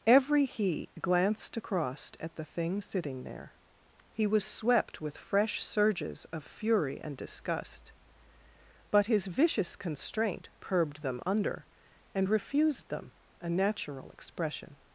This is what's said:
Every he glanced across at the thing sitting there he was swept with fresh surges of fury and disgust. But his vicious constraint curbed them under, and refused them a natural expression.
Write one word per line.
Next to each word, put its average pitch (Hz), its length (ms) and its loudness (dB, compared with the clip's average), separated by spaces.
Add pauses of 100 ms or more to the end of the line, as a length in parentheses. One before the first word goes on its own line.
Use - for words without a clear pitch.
Every 277 380 6
he 196 440 0 (100)
glanced 180 580 2
across 160 640 -2
at - 160 -6
the 156 80 -6
thing 175 380 -2
sitting 143 440 -4
there - 300 -12 (580)
he 214 160 0
was 208 160 2
swept - 560 0
with 151 180 -6
fresh - 440 0
surges 170 680 0
of 160 100 -6
fury 202 580 0
and 147 160 -6
disgust. - 760 -6 (960)
But 208 160 4
his 208 220 2
vicious 202 480 2
constraint - 760 -4 (100)
curbed 151 440 0
them 123 200 -2
under, 185 420 -2 (500)
and 196 120 2
refused 277 600 0
them - 240 -6 (300)
a 170 80 -4
natural 175 600 -2
expression. - 680 -8 (180)